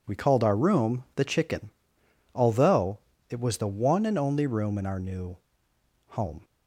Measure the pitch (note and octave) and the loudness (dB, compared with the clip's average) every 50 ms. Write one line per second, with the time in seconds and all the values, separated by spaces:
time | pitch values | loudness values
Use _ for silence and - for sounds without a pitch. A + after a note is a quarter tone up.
0 | _ - G2+ - - C#3+ C3+ A#2+ A2+ G#2+ G2+ G#2 C#3 F#3+ G#3+ D3+ A2+ A2 B2 B2 | _ -8 -8 -2 2 2 4 4 4 2 2 4 2 2 2 2 2 0 -2 -4
1 | C3 _ _ - C#3 - - E3 D#3+ - - F2 - G#2+ _ _ _ _ _ _ | -8 _ _ -4 -2 0 0 -2 -2 -2 -6 -8 -8 -14 _ _ _ _ _ _
2 | _ _ _ _ _ _ _ A#2+ B2 A#2 G#2+ A2+ C#3 F3+ G3 B2 F2+ F#2+ G#2 - | _ _ _ _ _ _ _ 2 2 4 4 4 4 6 4 4 2 -2 -6 -8
3 | _ _ _ _ _ _ - A#2+ A#2+ A#2+ G#2+ - A2+ G2+ G2 G#2 A#2 C3+ D#3+ G3 | _ _ _ _ _ _ -8 -4 -2 -4 -2 -2 -4 -4 -2 0 2 2 2 2
4 | A3 A3 G#3 E3 C#3+ C#3 C#3+ D3 D3 C#3 A#2 G#2+ G#2 G#2 G2+ G2+ G2 G2 G2 F#2+ | 0 0 -2 -2 -2 -2 0 -2 -2 0 0 -2 -2 -2 -2 -4 -4 -4 -6 -6
5 | F#2 F#2+ F#2+ F#2 F#2 F2+ F2+ _ _ _ _ _ _ _ _ _ _ _ _ _ | -6 -6 -6 -8 -8 -10 -12 _ _ _ _ _ _ _ _ _ _ _ _ _
6 | _ _ - - G#2+ F2 D2 F2 - _ _ _ _ | _ _ -6 -6 -6 -6 -8 -12 -18 _ _ _ _